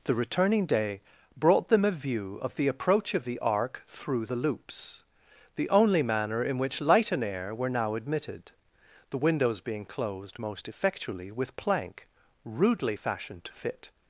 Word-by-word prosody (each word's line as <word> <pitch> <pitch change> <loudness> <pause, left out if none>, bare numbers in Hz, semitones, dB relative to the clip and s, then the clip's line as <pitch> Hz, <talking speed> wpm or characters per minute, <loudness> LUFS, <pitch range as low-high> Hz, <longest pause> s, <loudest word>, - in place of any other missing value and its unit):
The 135 - +2
returning 185 - +2
day 105 - 0 0.4
brought 165 +4 +5
them 215 -3 +6
a 205 - +4
view 115 - -5
of 130 - -5
the 145 - +1
approach 185 +10 +2
of - - 0
the 120 0 -5
Ark 115 +3 -1
through 125 -5 -4
the 125 - -4
loops, 125 0 -4 0.5
the - - -2
only 200 -4 +6
manner 110 -2 0
in 135 0 -1
which 135 +2 -1
light 170 +9 +6
and - - 0
air 95 +1 -5
were 125 +3 -2
now 115 -4 0
admitted, 145 +7 -5 0.6
the 135 - -3
windows 135 - +2
being 105 +2 -7
closed 100 +2 -7
most 105 -3 -7
effectually 105 - -3
with 130 +2 -5
plank, - - -2 0.4
rudely 190 - +2
fashioned - - -6
to - - -10
fit. - - -8
125 Hz, 165 wpm, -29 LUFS, 110-160 Hz, 0.6 s, them